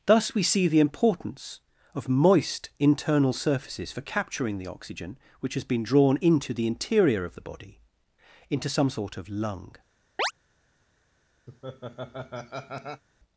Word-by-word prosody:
Thus 215 Hz, +1 st, +5 dB
we 210 Hz, -, 0 dB
see 185 Hz, +1 st, +4 dB
the 160 Hz, -1 st, +4 dB
importance 155 Hz, +8 st, 0 dB, 0.3 s
of -, -, -8 dB
moist 150 Hz, +9 st, +3 dB
internal 145 Hz, -2 st, +3 dB
surfaces 140 Hz, +1 st, -4 dB
for -, -, -9 dB
capturing 105 Hz, -3 st, -4 dB
the 90 Hz, -1 st, -10 dB
oxygen 90 Hz, -, -12 dB, 0.2 s
which 130 Hz, +1 st, -6 dB
has 135 Hz, -, -4 dB
been 120 Hz, -3 st, -2 dB
drawn 140 Hz, +4 st, +4 dB
into 150 Hz, -6 st, +2 dB
the 115 Hz, -1 st, -3 dB
interior 115 Hz, -, +2 dB
of 85 Hz, -, -12 dB
the -, -, -16 dB
body -, -, -16 dB, 0.7 s
into 145 Hz, 0 st, -3 dB
some 145 Hz, -1 st, +1 dB
sort 105 Hz, -6 st, -8 dB
of 95 Hz, +2 st, -12 dB
lung. 100 Hz, -3 st, -7 dB
140 Hz, 125 wpm, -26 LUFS, 115-155 Hz, 0.7 s, Thus